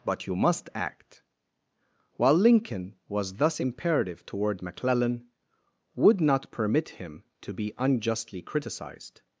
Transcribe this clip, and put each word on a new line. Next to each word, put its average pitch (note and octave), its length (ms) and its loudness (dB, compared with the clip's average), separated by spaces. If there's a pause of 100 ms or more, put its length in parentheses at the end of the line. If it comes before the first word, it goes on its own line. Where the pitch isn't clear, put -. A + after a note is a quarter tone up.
But F#2+ 220 -6
you F#2+ 80 -2
must C#3+ 380 0
act." - 500 -10 (920)
While C3 180 6
Lincoln F#3 600 2 (120)
was G2 280 -2
thus D3 240 0
imperative B2+ 680 -2
toward G#2 360 -2
McClellan, A#2+ 640 -2 (720)
would F#3 260 4
not C#3+ 300 2
permit A#2 380 0
him D#2 340 -12 (180)
to G#2 120 -10
be G#2 240 -6
unjustly B2 640 -2
criticized. - 800 -10 (180)